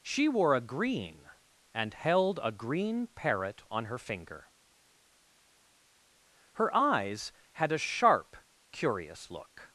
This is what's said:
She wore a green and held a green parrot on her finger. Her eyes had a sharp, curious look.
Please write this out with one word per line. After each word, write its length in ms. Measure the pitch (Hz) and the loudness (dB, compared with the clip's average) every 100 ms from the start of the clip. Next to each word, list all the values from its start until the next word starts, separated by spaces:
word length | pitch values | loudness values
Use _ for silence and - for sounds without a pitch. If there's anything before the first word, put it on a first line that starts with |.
She 260 | - - 302 | -4 2 2
wore 280 | 240 165 | 4 4
a 60 | 127 | 4
green 640 | 120 131 247 202 87 80 - - _ _ _ | 2 -4 -2 -2 -6 -12 -20 -20 _ _ _
and 200 | 113 107 | -4 -4
held 460 | - 156 185 190 190 | -2 2 4 2 0
a 100 | 117 | -6
green 560 | 104 113 160 214 233 240 | -6 -6 -4 -2 -4 -6
parrot 540 | - 156 101 95 - - | -4 -2 0 -2 -8 -6
on 160 | 107 | -6
her 140 | 110 120 | -6 -10
finger. 520 | - 98 82 78 - _ _ _ _ _ _ _ _ _ _ _ _ _ _ _ _ _ _ _ _ | -8 -8 -8 -16 -18 _ _ _ _ _ _ _ _ _ _ _ _ _ _ _ _ _ _ _ _
Her 200 | - 220 | -2 2
eyes 580 | 220 285 175 101 107 - - _ | 4 4 2 0 -6 -10 -16 _
had 180 | - 156 | -2 0
a 60 | 156 | 0
sharp, 580 | - - 240 117 - - _ _ _ | -2 4 6 6 0 -20 _ _ _
curious 600 | - 156 101 78 82 - | -2 -2 -2 -6 -14 -14
look. 320 | 85 - - - | -14 -14 -20 -20